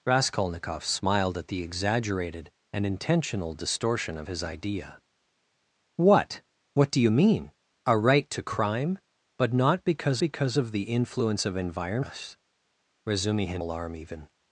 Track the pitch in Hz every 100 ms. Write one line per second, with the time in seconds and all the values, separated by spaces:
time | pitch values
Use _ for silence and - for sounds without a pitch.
0 | - 131 - - 95 85 - 80 - -
1 | 98 101 92 90 - 95 85 87 101 117
2 | 107 95 85 82 78 _ _ 104 101 95
3 | - 165 - 104 82 80 - - 117 117
4 | - 80 78 87 85 80 101 101 73 -
5 | _ _ _ _ _ _ _ _ _ -
6 | 180 190 - - _ _ _ - 143 139
7 | 117 113 214 147 71 _ _ _ - 113
8 | 113 143 139 - - - 104 113 151 190
9 | _ _ _ - 120 127 131 180 - 160
10 | 143 127 - - 135 123 117 107 101 120
11 | 123 - 113 104 107 92 90 87 87 113
12 | 139 - - - _ _ _ _ _ _
13 | - 101 104 107 90 90 85 82 85 82
14 | 78 80 76 _ _